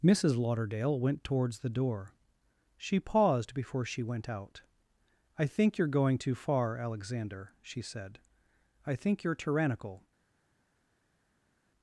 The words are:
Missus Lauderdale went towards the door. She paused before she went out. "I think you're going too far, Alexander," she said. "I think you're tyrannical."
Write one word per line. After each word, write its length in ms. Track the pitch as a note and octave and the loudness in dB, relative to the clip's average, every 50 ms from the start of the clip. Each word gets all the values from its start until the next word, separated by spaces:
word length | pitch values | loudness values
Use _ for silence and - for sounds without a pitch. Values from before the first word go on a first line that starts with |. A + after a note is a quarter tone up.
| - | 8
Missus 320 | E3+ G3+ - - D#3 B2+ | 6 6 6 4 2 2
Lauderdale 640 | A#2 A#2+ A#2 A#2+ A2+ A2+ G#2 A2 G#2+ A#2 C#3+ D3 B2+ | 2 2 0 0 -2 -2 -4 -4 -2 0 0 0 2
went 240 | A#2+ C3+ C#3+ - _ | 2 0 0 -2 _
towards 360 | - C#3 C3 B2+ B2 A2 - | -2 0 0 0 0 -2 -4
the 100 | - A2+ | -6 -4
door. 460 | A2+ B2 C3 B2+ A2+ G2 F#2+ G2+ _ _ _ _ _ _ _ _ _ _ _ _ _ | -2 0 0 0 -2 -4 -8 -12 _ _ _ _ _ _ _ _ _ _ _ _ _
She 240 | _ - - G3+ F#3+ | _ -4 0 0 0
paused 540 | - - - A3 G#3+ F#3 C#3 A#2+ A2+ - - | 0 2 2 4 6 6 4 2 0 -4 -6
before 320 | C#3 A#2+ - - C3 A#2+ | -8 -6 -4 -4 -4 -4
she 160 | - - - | -4 -4 -6
went 260 | A#2 A2 A#2+ A#2 A2 | -4 -4 -4 -6 -6
out. 360 | - A#2 G2 G2+ - _ - _ _ _ _ _ _ _ _ _ _ _ _ _ _ _ | -6 -8 -8 -8 -12 _ -20 _ _ _ _ _ _ _ _ _ _ _ _ _ _ _
"I 80 | - D#3 | -2 -2
think 320 | C#3 - - G#3+ G#3+ - | 0 2 4 4 4 4
you're 100 | - F3 | 2 0
going 300 | D3 C3+ C#3+ C3+ C3+ C3 | 2 4 4 4 4 2
too 200 | B2 - C#3 B2 | 2 0 -2 -4
far, 420 | - - - D3 C3 A#2+ A2+ A#2 | -2 -2 0 0 2 0 0 -2
Alexander," 760 | A#2+ A#2+ A#2 A2+ G#2+ G2 G2+ B2 A#2 A2 G2+ G2+ F#2+ G2 - _ _ | -4 -6 -6 -6 -8 -8 -6 -6 -6 -6 -6 -8 -10 -14 -16 _ _
she 200 | _ - - B2 | _ -10 -10 -10
said. 380 | G#2 - - A#2 G2 G2 G#2+ - _ _ _ _ _ _ _ _ _ _ _ _ _ | -10 -8 -10 -10 -12 -12 -16 -20 _ _ _ _ _ _ _ _ _ _ _ _ _
"I 100 | D3 C#3 | -6 -6
think 280 | - - G3+ G#3 - - | -2 0 -2 -2 0 -2
you're 120 | F3 E3 | -4 -4
tyrannical." 720 | - - D#3 C#3+ D#3 D#3+ C#3+ A#2 - - G#2 F#2+ G2 _ _ _ _ _ _ _ _ _ _ _ _ _ _ _ _ _ _ _ _ _ _ _ _ _ _ _ _ _ _ _ _ _ _ _ _ | -4 -2 -2 0 2 2 0 -2 -4 -8 -14 -14 -16 _ _ _ _ _ _ _ _ _ _ _ _ _ _ _ _ _ _ _ _ _ _ _ _ _ _ _ _ _ _ _ _ _ _ _ _